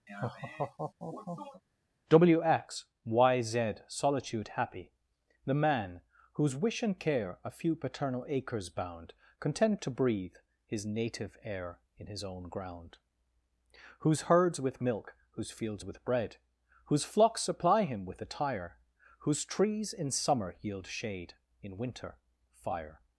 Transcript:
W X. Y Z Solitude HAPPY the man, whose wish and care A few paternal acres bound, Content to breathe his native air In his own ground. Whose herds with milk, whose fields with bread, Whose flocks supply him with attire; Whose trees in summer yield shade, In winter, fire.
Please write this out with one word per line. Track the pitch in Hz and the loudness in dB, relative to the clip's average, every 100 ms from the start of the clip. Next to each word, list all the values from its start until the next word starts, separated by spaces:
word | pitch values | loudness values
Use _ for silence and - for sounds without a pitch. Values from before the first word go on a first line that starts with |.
| - - 123 - 131 - 143 - 156 _ 165 156 185 175 285 269 _ _ _ _ _ | -16 -8 -8 -8 -14 -8 -8 -6 -10 _ -12 -12 -10 -10 -12 -16 _ _ _ _ _
W | 160 175 160 | 8 8 6
X. | 165 127 - - - _ | 4 0 -2 -14 -14 _
Y | 113 113 127 127 | 0 6 6 6
Z | 110 120 113 101 - | 2 0 0 -4 -10
Solitude | - 143 139 - 113 104 | -2 0 0 -2 -6 -4
HAPPY | - 117 92 87 _ _ _ _ _ | -4 -4 -6 -16 _ _ _ _ _
the | - | -2
man, | 139 151 135 95 87 _ _ _ | 2 2 2 -2 -10 _ _ _
whose | - 147 | 0 0
wish | 131 220 - | 2 -2 0
and | 226 185 | -2 0
care | 160 135 95 - | 0 0 -2 -6
A | 113 | -12
few | - 165 | -4 -2
paternal | 156 131 - 139 127 123 | 0 -4 -2 -2 -2 -2
acres | 135 - 113 87 | -4 -2 -6 -4
bound, | - 90 85 85 _ _ _ | -6 -8 -8 -16 _ _ _
Content | 151 151 220 202 | -4 2 2 2
to | - | -2
breathe | 123 131 104 92 - _ _ | 2 2 2 -2 -12 _ _
his | _ 113 | _ -6
native | 104 110 113 - 101 - | -2 -2 -2 -4 -10 -10
air | 113 95 87 87 _ - | -8 -6 -6 -10 _ -16
In | 101 | -12
his | 104 | -8
own | 98 92 | -8 -8
ground. | 87 101 92 85 85 - _ _ _ _ _ _ _ - - - | -8 -8 -8 -10 -14 -20 _ _ _ _ _ _ _ -20 -20 -2
Whose | 156 156 | 2 2
herds | - 175 180 156 | 6 6 6 0
with | 131 - | -4 0
milk, | 123 104 - - _ | -2 -2 -6 -20 _
whose | - 107 | -10 -10
fields | - 110 104 | -6 -6 -6
with | 95 - | -10 -8
bread, | - 123 101 - _ _ _ _ - | -2 0 0 -8 _ _ _ _ 0
Whose | 147 | 0
flocks | - 208 220 220 | 2 6 6 4
supply | - 170 170 214 | -4 2 4 4
him | 175 107 | 2 -2
with | 92 92 | -8 -10
attire; | 107 - 143 110 85 - _ _ - _ | -10 -2 -2 -2 -6 -14 _ _ -20 _
Whose | 151 147 | 0 0
trees | - - 214 214 208 | -2 2 2 2 -6
in | - 143 | -4 -2
summer | - - 139 92 - | 0 2 2 0 -4
yield | 110 98 | -6 -6
shade, | 90 - 113 95 85 - _ _ | -8 -6 -6 -6 -10 -16 _ _
In | 101 | -14
winter, | 95 123 - 87 - _ _ _ | -6 -8 -6 -12 -14 _ _ _
fire. | _ 107 85 78 80 _ | _ -4 -4 -6 -14 _